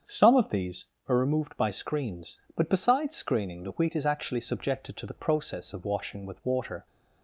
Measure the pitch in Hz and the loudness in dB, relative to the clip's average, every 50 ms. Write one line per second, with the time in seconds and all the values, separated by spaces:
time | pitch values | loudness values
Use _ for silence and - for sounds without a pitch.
0 | _ - - - 190 226 269 262 - - - 98 92 90 87 - - _ _ _ | _ -4 2 8 8 8 8 8 4 2 0 -2 -2 -2 -6 -8 -12 _ _ _
1 | _ - 127 123 127 139 151 156 151 - - - 113 107 98 - - - 156 147 | _ 2 2 2 4 2 0 0 -2 -4 -2 -2 -2 0 0 -2 -2 -2 -4 -2
2 | 139 113 90 87 85 - - _ _ _ - - 165 - 202 175 - - 254 277 | -2 -4 -6 -6 -10 -12 -14 _ _ _ -2 -2 2 2 2 2 4 4 4 4
3 | 311 285 - - - - - 220 202 185 87 87 180 196 - - 165 165 - 156 | 2 -2 -4 -4 -2 0 0 0 0 -2 -6 -6 -8 -6 0 0 0 0 0 0
4 | 135 147 147 - - - 127 120 - - - - - 139 135 - - - 107 - | 0 0 0 0 -4 -4 -4 -4 -2 -2 -4 -2 -2 -2 -4 -2 -6 -12 -10 -10
5 | - 110 - - - - 156 156 - - - 90 - - - 95 90 104 101 101 | -10 -10 -10 -4 0 0 0 0 0 -4 -6 -6 -6 -8 -8 -6 -4 -2 -2 -2
6 | - - - 101 98 95 92 - _ 127 127 127 123 - 92 87 - _ _ _ | -4 -8 -10 -8 -8 -8 -10 -6 _ -2 -2 -2 -2 -6 -10 -10 -10 _ _ _
7 | _ _ _ _ | _ _ _ _